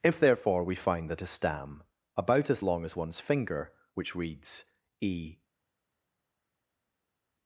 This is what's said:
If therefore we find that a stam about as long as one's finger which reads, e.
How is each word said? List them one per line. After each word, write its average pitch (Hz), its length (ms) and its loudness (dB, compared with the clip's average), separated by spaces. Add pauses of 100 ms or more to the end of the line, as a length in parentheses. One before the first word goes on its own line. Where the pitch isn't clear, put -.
If 160 160 2
therefore 110 440 6
we 90 120 0
find 85 340 0
that 82 120 -4
a 92 60 -4
stam 73 560 -4 (340)
about 123 320 2
as 123 140 0
long 87 240 0
as 78 100 -8
one's 82 240 -4
finger 104 540 -2 (200)
which 90 200 -4
reads, 82 520 -6 (340)
e. 85 380 -4 (2000)